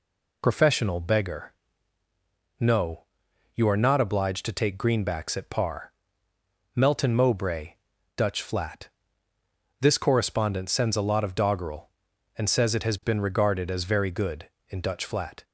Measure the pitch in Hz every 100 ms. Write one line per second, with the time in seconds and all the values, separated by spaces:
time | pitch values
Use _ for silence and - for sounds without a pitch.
0 | _ _ _ _ 123 - 156 - 107 87
1 | 85 110 95 76 - _ _ _ _ _
2 | _ _ _ _ _ _ 120 113 85 80
3 | _ _ _ _ _ - 110 101 123 143
4 | 107 104 95 95 - - 107 98 117 113
5 | 92 82 - 95 - - 90 73 - _
6 | _ _ _ _ _ _ _ - 131 147
7 | 127 117 131 101 95 82 78 _ _ _
8 | _ - 107 - - 104 80 - - _
9 | _ _ _ _ _ _ _ _ 135 -
10 | - 127 - 117 107 92 92 - 117 107
11 | 101 107 104 92 101 98 85 73 - _
12 | _ _ _ - 104 - 117 110 113 101
13 | - 107 101 95 104 92 90 92 90 104
14 | 95 85 95 76 - _ _ 95 92 87
15 | - 104 85 - _